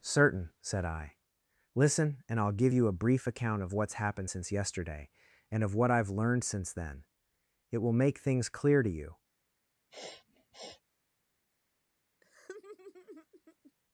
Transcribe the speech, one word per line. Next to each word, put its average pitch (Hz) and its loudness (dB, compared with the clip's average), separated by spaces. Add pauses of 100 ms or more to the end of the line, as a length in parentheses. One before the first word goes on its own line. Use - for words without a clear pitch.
"Certain!" 95 2 (120)
said 95 -4
I. 80 -6 (580)
"Listen, 147 2
and 117 0
I'll 104 2
give 123 4
you 123 4
a 101 2
brief 120 2
account 110 -2
of 90 -6
what's 104 -2
happened 101 -4
since - -6
yesterday, 82 -4 (440)
and 110 0
of 101 0
what 120 4
I've 113 2
learned 113 0
since 98 -6
then 73 -8 (680)
it 117 -4
will 113 0
make 131 2
things 127 -2
clear 143 4
to 110 0
you." 80 -8 (4000)